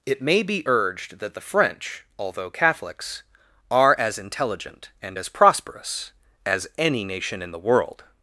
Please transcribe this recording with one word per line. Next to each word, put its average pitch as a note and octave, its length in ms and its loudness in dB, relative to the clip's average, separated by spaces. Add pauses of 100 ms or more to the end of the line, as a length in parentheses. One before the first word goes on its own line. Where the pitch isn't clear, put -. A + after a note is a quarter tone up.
It C#3 160 -2
may E3 200 2
be F#3+ 240 -4
urged G2+ 540 -2
that G#2 160 -8
the F#2 60 -10
French, - 640 -2 (120)
although F#2+ 320 -6
Catholics, - 720 -2 (460)
are C3+ 300 6
as A2 180 -2
intelligent G2+ 720 -8 (120)
and F#2+ 180 -10
as F#2 120 -10
prosperous - 840 2 (340)
as F#2+ 220 -2 (100)
any D3 260 0
nation F#2+ 380 -6
in F2 80 -8
the E2+ 80 -10
world. G#2 460 2 (180)